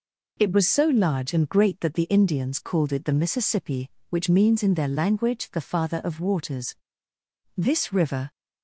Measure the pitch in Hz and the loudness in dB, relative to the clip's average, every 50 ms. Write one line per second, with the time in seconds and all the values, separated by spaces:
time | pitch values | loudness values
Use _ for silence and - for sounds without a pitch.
0 | _ _ _ _ _ _ _ _ 214 190 175 202 190 - - - 302 320 277 226 | _ _ _ _ _ _ _ _ 0 2 2 2 2 2 2 2 2 2 4 2
1 | 190 160 139 131 131 - - 160 156 - - 196 214 202 175 _ - 160 - - | 2 2 0 0 -2 0 0 0 0 2 2 2 2 2 0 _ -4 -4 -2 -2
2 | 165 - 202 202 208 170 156 135 131 127 139 - _ - - 165 151 143 139 139 | -2 2 2 2 4 2 0 -2 -2 -4 -6 -8 _ -2 0 0 0 0 -2 -2
3 | - - 143 147 165 170 - 254 - - - 190 _ - 139 127 127 - _ - | -2 0 0 0 0 0 -2 -4 -4 -2 -2 -4 _ -4 -6 -6 -6 -8 _ -20
4 | - _ - 170 - - 175 190 208 220 226 214 214 196 185 160 147 139 139 147 | -10 _ -4 -2 0 2 4 4 4 4 2 2 2 0 2 2 0 -2 0 0
5 | 160 196 214 208 233 233 247 - - - - 165 - - - 170 160 160 165 160 | 0 0 0 0 0 -2 -2 -4 -8 -8 -8 -8 -6 -2 -2 -2 -2 -2 -4 -4
6 | - 175 156 156 170 196 202 170 - - 139 127 123 - - _ _ _ _ _ | -4 -6 -6 -4 -2 -2 -2 -2 -4 -6 -8 -6 -6 -10 -12 _ _ _ _ _
7 | _ _ _ _ _ _ _ _ _ _ _ - 165 226 311 - - - 190 190 | _ _ _ _ _ _ _ _ _ _ _ -2 0 0 0 0 -4 -2 0 0
8 | 165 139 139 131 135 143 _ _ _ _ _ _ | 0 0 -2 -6 -6 -8 _ _ _ _ _ _